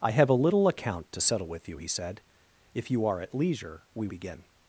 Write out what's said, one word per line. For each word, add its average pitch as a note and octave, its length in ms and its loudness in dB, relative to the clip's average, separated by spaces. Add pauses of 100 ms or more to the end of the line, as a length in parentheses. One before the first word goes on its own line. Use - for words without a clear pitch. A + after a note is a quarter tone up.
"I A2+ 80 2
have C3+ 200 6
a B2+ 100 6
little G3 260 4
account F#2 440 -2
to F#2 100 -6
settle F#2+ 260 0
with E2 220 -10
you," E2 80 -10
he D#2 80 -10
said: F2+ 380 -6 (500)
"if - 160 -6
you A#2 160 2
are F#2+ 160 0
at F#2 140 -10
leisure B2+ 480 -4 (100)
we A2 140 -4
begin." F2+ 380 -10 (240)